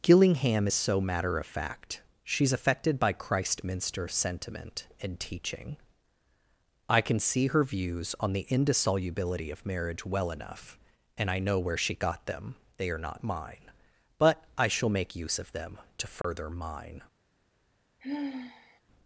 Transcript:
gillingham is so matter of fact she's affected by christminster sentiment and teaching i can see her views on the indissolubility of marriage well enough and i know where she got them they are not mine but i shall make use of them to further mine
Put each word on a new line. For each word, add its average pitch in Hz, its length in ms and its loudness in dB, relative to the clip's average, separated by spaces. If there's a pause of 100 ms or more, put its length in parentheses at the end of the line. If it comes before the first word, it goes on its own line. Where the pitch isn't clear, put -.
gillingham 139 640 8
is 98 80 2
so 98 280 2
matter 90 380 0
of 76 80 -6
fact - 560 -8 (200)
she's 131 300 2
affected 131 480 2
by 107 100 4
christminster 92 1000 -4
sentiment 82 800 -6 (160)
and 92 180 -6
teaching - 580 -8 (1080)
i 110 140 6
can 113 160 2
see 127 300 2
her 147 160 4
views 90 560 -2
on 101 120 0
the 95 160 0
indissolubility 92 1000 0
of - 160 -10
marriage 85 400 -4
well 95 240 -2
enough - 480 -12 (400)
and 98 140 0
i 95 80 0
know 98 180 2
where 87 200 0
she - 180 -2
got - 320 -4
them 107 300 -8 (200)
they 90 140 -2
are 80 80 -4
not 78 240 -8
mine 78 480 -8 (480)
but 156 260 4 (100)
i 120 120 2
shall 113 220 0
make 95 260 0
use 85 240 -4
of 87 120 -12
them 85 280 -8 (180)
to - 80 -6
further 80 460 -6
mine 80 500 -8 (2000)